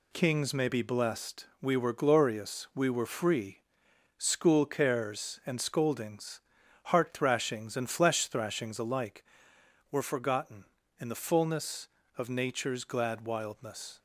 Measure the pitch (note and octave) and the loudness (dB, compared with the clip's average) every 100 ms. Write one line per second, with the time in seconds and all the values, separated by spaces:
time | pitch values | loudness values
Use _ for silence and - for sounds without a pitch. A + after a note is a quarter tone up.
0 | _ - E3+ D3+ C3+ C#3 B2+ B2+ A2+ B2 | _ 2 2 2 0 0 0 0 0 0
1 | A#2 G2+ - - - _ C3+ C3 A#2+ A2+ | 0 -2 -10 -14 -20 _ 0 0 0 0
2 | D3 D#3 C3+ G#2+ G2 - - C3+ C3+ A#2+ | 6 6 6 0 -8 -12 -10 -2 0 0
3 | A2+ - F3 D3+ G2 - _ _ _ _ | -2 0 2 2 -2 -12 _ _ _ _
4 | _ _ - - F3+ D3+ C#3+ - C#3 A#2+ | _ _ -4 4 6 6 4 2 2 2
5 | G#2+ G#2 - - - B2 - - D#3 B2 | -2 -8 -10 -10 -8 -6 -2 0 0 0
6 | G#2+ G#2 - - _ _ _ _ - F3 | -6 -12 -14 -16 _ _ _ _ 2 2
7 | D#3+ - C#3+ A#2 - A2 A2 C3 B2+ - | 2 0 2 4 0 -6 -6 -6 -4 4
8 | E3+ - - C3+ G#2+ - A2+ G#2+ A2+ C3 | 4 4 0 -2 -4 -4 -6 -6 -2 -2
9 | A2 - _ _ - _ _ _ _ C#3 | -4 -10 _ _ -20 _ _ _ _ -4
10 | - C#3 C3 C3 D#3 G#2 - _ _ _ | -2 -2 0 0 -2 -16 -20 _ _ _
11 | A#2+ A2+ - E3 D#3+ D#3 - - - _ | -8 -8 2 2 2 -2 -6 -10 -14 _
12 | _ - B2 B2+ B2+ - C#3+ B2+ - B2 | _ -8 -4 -2 -2 -2 -4 -6 -4 -2
13 | A#2 A2+ A2+ A2+ G#2+ G#2+ A2+ - - - | -2 -4 -6 -4 -6 -10 -14 -14 -16 -16